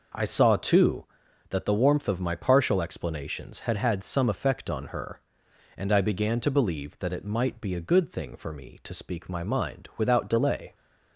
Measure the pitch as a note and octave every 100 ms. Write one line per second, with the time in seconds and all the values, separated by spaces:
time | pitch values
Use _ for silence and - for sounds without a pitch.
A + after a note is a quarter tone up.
0 | _ - A2 - A#2+ G#2 - F3+ D3+ A#1+
1 | - _ _ _ _ F#2+ - G#2 C3+ D3
2 | - F2+ F2 E2+ - C3+ - G2 E2 -
3 | E2+ D#2 C#2 - - - - G#2 A#2+ G2+
4 | - - B2 G2 C3+ C3 - C#2+ D#2+ D#2+
5 | A1 - _ _ _ _ _ - G2 G2+
6 | G2 F#2+ G#2 A#2 C#3+ C#3 G#2+ D2+ C#2+ -
7 | F#2 - G#2 A2 B2+ - G2+ F2+ E2+ F3+
8 | D#3+ - C2+ - D#2+ D2 B1 - - F#2
9 | - F2 - F2 F2+ B2+ D2+ - - -
10 | A2 B2 G#2 A2+ C3+ - - _ _ _
11 | _